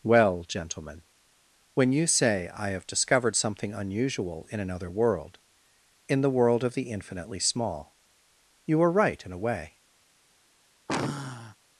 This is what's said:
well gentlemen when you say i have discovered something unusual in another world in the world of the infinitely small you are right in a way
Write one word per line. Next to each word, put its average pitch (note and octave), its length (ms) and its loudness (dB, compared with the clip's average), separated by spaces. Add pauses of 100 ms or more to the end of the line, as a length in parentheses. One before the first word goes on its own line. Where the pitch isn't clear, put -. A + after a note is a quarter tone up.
well G#2+ 400 6
gentlemen E2 600 -10 (720)
when C3 160 4
you D#3 160 2
say G#2 420 2
i G2+ 200 -8
have F#2+ 180 -6
discovered A#2+ 480 2
something G#2+ 380 -2
unusual G2+ 760 -4
in G#2+ 100 -6
another F#2 300 -6
world F2+ 500 0 (720)
in C3+ 120 4
the C#3 100 2
world A#2+ 320 4
of B2 100 -2
the B2+ 160 -6
infinitely F#2 500 -8
small F#2 580 -4 (680)
you D#3 160 2
are E3+ 100 4
right F3+ 340 0
in F#2 80 -12
a F2+ 40 -10
way F#2+ 380 -4 (2000)